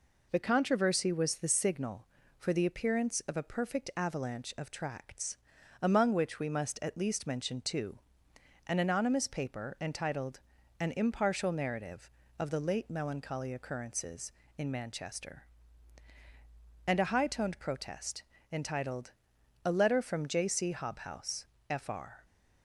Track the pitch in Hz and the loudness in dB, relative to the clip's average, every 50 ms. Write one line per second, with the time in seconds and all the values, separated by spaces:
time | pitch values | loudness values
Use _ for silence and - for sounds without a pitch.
0 | _ _ _ _ _ _ - 175 - - 233 262 269 - 277 196 190 185 185 - | _ _ _ _ _ _ 0 0 4 4 4 4 6 4 4 4 4 4 4 4
1 | - 185 175 160 160 156 - - - 156 - - - 196 170 - 135 117 101 104 | 2 2 4 4 2 2 2 -2 0 0 2 4 2 2 0 0 -4 -4 -4 -8
2 | - _ _ _ _ _ _ _ - - 175 170 175 175 - - - 226 226 233 | -14 _ _ _ _ _ _ _ 0 2 2 4 2 2 0 0 0 2 2 2
3 | 233 233 - - - - 151 160 151 _ - 233 240 - - 269 - - - 175 | 2 0 -2 -2 -4 -2 -4 -4 -4 _ -4 -4 -4 -2 -2 -4 -4 -2 -2 -2
4 | 180 170 156 151 131 123 120 120 127 - - - 147 - - - 170 143 120 - | -2 0 0 -2 -2 -2 -4 -4 -8 -8 -8 -8 -8 -8 -6 -6 -6 -6 -6 -8
5 | - - - - - - - _ _ _ _ - - - - - 175 185 196 208 | -14 -16 -10 -8 -8 -8 -8 _ _ _ _ -20 -20 -20 -6 0 2 6 6 6
6 | 233 240 214 175 156 - - - 151 151 151 147 147 131 - - 151 160 - 170 | 6 6 6 4 2 2 0 -4 -2 0 0 0 0 -2 -4 -4 -6 -6 -2 -2
7 | 190 214 208 - - 151 131 123 - - 127 127 - - - 151 110 98 - - | -2 0 0 -2 -2 -2 -4 -2 -2 -4 -4 -4 -4 -2 -2 0 -2 -2 -6 -12
8 | _ _ _ _ _ _ _ - - - - _ _ - 170 180 175 180 180 196 | _ _ _ _ _ _ _ -20 -20 -20 -20 _ _ 0 2 4 4 4 4 4
9 | 220 247 254 277 254 - - - 135 123 - 107 107 131 - _ 165 156 147 - | 4 4 2 2 0 -2 -2 -4 -4 -2 -4 -6 -6 -6 -6 _ -4 -4 -2 -2
10 | 165 156 147 143 131 131 131 - _ _ _ _ _ _ _ _ 170 165 - - | -2 0 0 0 -2 -4 -6 -10 _ _ _ _ _ _ _ _ -2 -2 0 2
11 | 214 233 226 - 214 196 185 - - 185 170 156 139 127 120 113 104 90 90 107 | 0 0 2 2 2 2 2 2 0 0 0 0 0 -2 -2 -4 -6 -8 -10 -12
12 | - - _ - - _ - - 160 147 156 151 147 165 190 202 - - 160 160 | -14 -20 _ -20 -20 _ -6 -4 -2 -2 0 0 0 0 0 0 -2 -4 -4 -2
13 | 151 147 143 143 - - 135 131 131 131 127 123 - - 143 123 120 117 - - | -2 -2 -4 -4 -4 -4 -4 -4 -4 -4 -6 -8 -6 -6 -6 -6 -6 -6 -6 -8
14 | - 85 85 - - - _ _ - - _ - 151 139 131 123 117 117 - - | -8 -8 -10 -10 -12 -12 _ _ -20 -18 _ -6 -4 -2 -2 -2 -4 -6 -8 -8
15 | 90 92 - - - - - - - - - - - - - - - - - - | -8 -8 -10 -10 -10 -10 -14 -14 -18 -20 -20 -20 -20 -20 -20 -20 -20 -20 -20 -20
16 | - - - - - - - - - - - - - - - - - 185 185 180 | -20 -20 -20 -20 -20 -20 -20 -20 -20 -20 -20 -20 -20 -20 -20 -6 0 2 4 4
17 | 190 - 214 247 285 285 - - 214 190 175 - - 156 131 - - - 73 - | 4 4 4 2 2 2 0 0 -2 -2 -2 -4 -4 -4 -4 -4 -6 -10 -10 -8
18 | - - - - - _ _ - _ _ 165 156 147 - 160 143 139 135 127 127 | -8 -8 -8 -10 -14 _ _ -20 _ _ -4 -4 -4 -2 -2 -2 -2 -2 -4 -6
19 | 123 - _ _ _ _ _ _ _ _ _ _ _ 175 175 185 202 214 240 254 | -8 -10 _ _ _ _ _ _ _ _ _ _ _ 2 6 6 6 6 6 4
20 | 240 - 180 160 151 143 - 170 180 196 - - 185 175 165 - 139 120 117 - | 2 0 -2 -2 -2 2 2 2 2 2 0 0 0 -2 -2 -2 -4 -6 -6 -8
21 | - 90 78 - - - - - - _ _ _ _ _ 147 139 - - 110 90 | -10 -10 -10 -8 -8 -8 -8 -8 -10 _ _ _ _ _ -4 -4 -2 -4 -6 -6
22 | 69 - - - - _ _ _ _ _ _ _ | -8 -12 -16 -20 -20 _ _ _ _ _ _ _